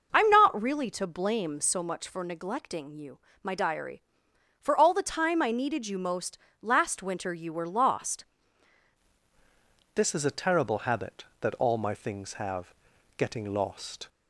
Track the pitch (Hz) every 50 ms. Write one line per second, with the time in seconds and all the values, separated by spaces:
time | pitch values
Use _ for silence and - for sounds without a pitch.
0 | _ _ - 311 427 440 415 427 427 - - 214 208 254 294 294 277 202 - -
1 | 196 175 151 180 180 202 226 233 185 156 147 151 - - - 190 175 170 170 -
2 | - - - 185 180 175 175 160 180 180 226 302 - _ - 165 139 143 151 151
3 | 147 139 117 _ _ _ _ _ - 185 190 185 196 165 156 151 143 131 127 -
4 | _ _ _ _ _ _ _ _ _ _ _ _ _ - - - 302 339 370 392
5 | - - - 320 320 330 349 330 311 233 226 240 269 285 311 302 226 208 196 185
6 | 185 180 180 180 - - - _ _ _ _ _ - 208 247 294 339 - - -
7 | 185 190 185 175 - 185 175 165 165 170 156 165 170 170 180 226 269 240 - -
8 | - - - - - _ _ _ _ _ _ _ _ _ _ _ _ _ _ _
9 | _ _ _ _ _ _ _ _ _ _ _ _ _ _ _ _ _ _ _ -
10 | 214 - - 165 143 139 - - - 190 185 165 135 107 110 98 - 127 120 104
11 | 98 - _ - - - _ _ - 113 - - 131 120 117 113 104 104 101 -
12 | - 120 101 101 98 - - - 107 98 95 90 87 - - _ _ _ _ _
13 | _ _ _ - 127 113 - 120 104 101 101 101 98 - - - - - - -
14 | - - _ _ _